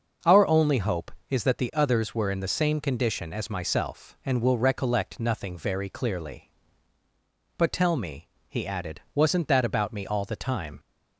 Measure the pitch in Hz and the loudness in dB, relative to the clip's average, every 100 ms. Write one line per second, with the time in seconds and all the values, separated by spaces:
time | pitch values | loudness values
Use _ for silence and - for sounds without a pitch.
0 | _ _ 170 196 - 160 151 131 95 87 | _ _ 6 8 8 4 4 2 0 -2
1 | - - _ 127 139 - 123 156 143 117 | -4 -16 _ 0 0 0 -2 0 2 2
2 | 110 117 101 95 95 - 151 151 143 120 | 0 -2 -2 -2 -4 -2 0 0 -2 0
3 | 120 - 82 98 - 98 87 131 82 - | -2 -2 -6 -6 -4 -4 -2 -2 -2 -8
4 | - - - 127 120 123 127 - 127 117 | -20 -10 -4 0 0 2 2 0 0 0
5 | 92 - 113 113 98 87 110 95 98 - | -2 -4 -2 -2 -6 -6 -4 -2 -4 -4
6 | 120 90 80 62 _ _ _ _ _ _ | -4 -2 -6 -12 _ _ _ _ _ _
7 | _ _ _ _ _ - 165 - 180 156 | _ _ _ _ _ -2 -2 2 0 0
8 | 90 71 _ _ _ 123 87 95 85 78 | -4 -8 _ _ _ -6 -4 -6 -6 -10
9 | _ - 156 180 156 131 120 113 104 104 | _ 0 2 2 0 0 2 -2 -2 -4
10 | 98 104 101 107 - 120 80 73 _ _ | -4 -4 -4 -6 -4 -4 -6 -12 _ _
11 | _ | _